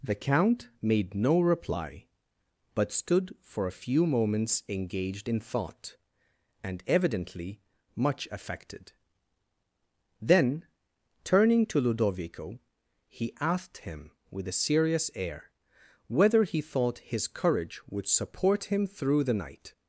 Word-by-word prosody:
The 105 -6 -2
Count 170 - +2
made 110 -3 +1
no 130 - +3
reply, 170 - -1 0.7
but - - 0
stood 185 +1 0
for 100 -3 -4
a - - -5
few 140 - +1
moments 110 -4 +1
engaged 95 +2 -5
in 115 -1 0
thought, - - -7 0.7
and 95 -1 -7
evidently 95 - -1 0.4
much - - -1
affected. - - -11 1.3
Then, 155 +3 +4 0.6
turning 225 +4 +5
to 145 - +1
Ludovico, 105 -8 -2 0.5
he 115 0 -6
asked 175 +4 -2
him 75 -1 -13 0.2
with 95 0 -7
a 90 - -5
serious 160 +3 +2
air 90 -2 -7 0.6
whether 210 - +5
he 160 -5 -2
thought 125 -5 -2
his - - -3
courage - - -1
would 100 0 -6
support 195 - +2
him 200 0 0
through 145 -6 +1
the 125 -3 +1
night? 100 - -8
125 Hz, 120 wpm, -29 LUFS, -, 1.3 s, turning